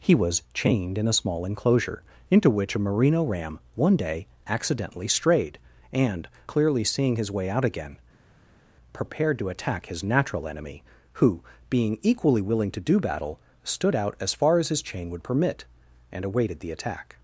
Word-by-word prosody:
He 185 - +7
was 85 - +1
chained 95 +1 +1
in 110 +1 0
a 115 - +1
small 90 -5 +1
enclosure, 105 +3 +1 0.3
into 190 -5 +8
which 100 -4 -1
a - - 0
merino 120 +11 +3
ram 85 - -4 0.2
one 175 - +5
day 80 - -4 0.2
accidentally - - -3
strayed, - - +3 0.3
and 120 -11 0 0.2
clearly 150 -6 +2
seeing 130 -1 +2
his 110 -3 -3
way 95 -2 -3
out 130 +4 +1
again, 75 - -7 0.9
prepared 155 - -2
to 95 - -3
attack 90 - -5
his 85 - -7
natural 120 -4 +1
enemy, 75 -2 -12 0.3
who - - +3 0.3
being 110 -4 0
equally 165 - +3
willing 105 0 -1
to - - -8
do 175 +7 +3
battle, 75 - -5 0.2
stood - - +1
out 105 0 -2
as 95 - +1
far 155 +3 +4
as 165 - 0
his 155 -2 +1
chain 85 - -9
would 85 -1 -10
permit, - - -1 0.5
and 95 - -7
awaited 100 -5 -1
the 85 - -9
attack. 80 - -8
105 Hz, 170 wpm, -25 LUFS, 90-140 Hz, 0.9 s, into